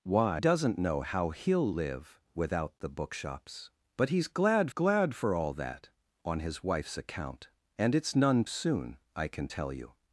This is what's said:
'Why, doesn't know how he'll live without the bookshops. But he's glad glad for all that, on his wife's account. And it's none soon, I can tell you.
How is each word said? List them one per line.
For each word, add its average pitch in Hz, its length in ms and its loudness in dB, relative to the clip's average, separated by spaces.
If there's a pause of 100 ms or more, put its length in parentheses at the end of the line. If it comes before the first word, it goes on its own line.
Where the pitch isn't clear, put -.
'Why, 95 380 4
doesn't 160 420 2
know 80 240 2
how 85 280 0
he'll 156 420 0
live 73 480 -4 (140)
without 82 460 -2
the 78 100 -6
bookshops. - 800 -10 (260)
But 131 140 2
he's 170 180 0
glad 202 440 2
glad 185 460 2
for 104 200 0
all 80 200 0
that, 65 360 -8 (340)
on 82 160 -2
his 80 240 -6
wife's 87 340 -2
account. - 500 -8 (300)
And 117 160 4
it's 156 200 0
none 135 300 6
soon, 67 520 -4 (180)
I 80 120 -2
can 69 220 -6
tell 69 260 -4
you. 60 200 -10 (200)